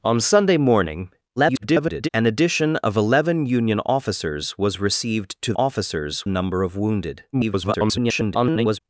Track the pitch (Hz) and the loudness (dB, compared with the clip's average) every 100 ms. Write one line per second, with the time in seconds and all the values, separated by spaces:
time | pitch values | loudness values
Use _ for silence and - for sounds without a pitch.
0 | 107 117 - 208 196 170 135 110 82 78 | 2 0 4 4 4 2 4 4 2 -4
1 | 92 _ _ 120 151 131 107 165 160 - | -12 _ _ 0 0 0 0 0 0 -4
2 | 151 113 117 110 165 - 156 156 110 104 | -4 0 0 2 0 2 0 0 0 0
3 | 104 135 156 170 131 123 113 107 - 135 | 2 2 2 0 0 2 2 0 0 -2
4 | 110 - 80 73 76 - 101 87 101 - | -2 -4 -4 -6 -8 -2 -2 0 -2 -2
5 | 117 110 98 - - 104 135 110 98 82 | -2 -4 -4 -8 -4 0 0 -2 -4 -4
6 | 76 76 101 92 92 92 92 95 107 107 | -4 -6 -2 -2 0 -2 -2 -2 -2 -2
7 | 80 - _ 135 113 98 92 101 107 - | -4 -10 _ -2 0 -2 -2 0 0 0
8 | 120 113 110 113 123 165 226 214 | -2 0 0 0 0 2 0 0